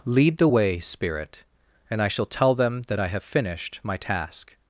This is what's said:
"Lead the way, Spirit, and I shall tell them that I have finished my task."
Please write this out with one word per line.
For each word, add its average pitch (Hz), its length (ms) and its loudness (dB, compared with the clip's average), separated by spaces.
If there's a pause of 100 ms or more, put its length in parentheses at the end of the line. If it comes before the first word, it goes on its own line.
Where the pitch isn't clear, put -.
"Lead 143 340 4
the 165 80 6
way, 104 340 4
Spirit, 80 640 -6 (480)
and 107 100 -2
I 104 80 2
shall 104 180 -2
tell 131 280 2
them 123 280 0
that 101 180 -4
I 98 80 -2
have 92 160 -6
finished 95 580 -4
my 98 140 -4
task." - 600 -6 (140)